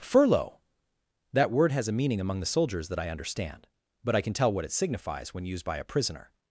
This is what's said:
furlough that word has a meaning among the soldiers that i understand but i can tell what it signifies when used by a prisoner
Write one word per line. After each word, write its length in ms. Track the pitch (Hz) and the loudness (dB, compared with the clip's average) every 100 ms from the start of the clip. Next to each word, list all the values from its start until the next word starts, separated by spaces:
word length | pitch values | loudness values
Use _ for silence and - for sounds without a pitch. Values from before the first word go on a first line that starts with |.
furlough 580 | - 254 285 107 60 - _ _ _ _ _ _ _ | 6 6 6 4 0 -10 _ _ _ _ _ _ _
that 200 | 127 117 | 2 4
word 200 | 123 165 | 4 2
has 160 | 139 107 | 2 0
a 60 | |
meaning 260 | 110 143 107 | 0 0 0
among 200 | 95 95 | -2 -2
the 60 | |
soldiers 440 | 92 160 160 92 80 | -2 0 0 -2 -4
that 100 | 82 | -4
i 100 | 85 | -4
understand 580 | 80 78 - 82 64 _ _ _ _ | -6 -8 -6 -8 -10 _ _ _ _
but 120 | 123 | 0
i 60 | 110 | 0
can 120 | 110 | 0
tell 180 | 104 123 | 0 2
what 140 | 98 | 2
it 60 | 80 | -2
signifies 640 | - 185 127 - 73 - | -2 -2 -4 -6 -8 -8
when 120 | 92 | -8
used 180 | 90 92 | -6 -6
by 140 | - 78 | -6 -6
a 80 | |
prisoner 460 | - 143 98 78 - _ _ | -2 -2 -2 -6 -16 _ _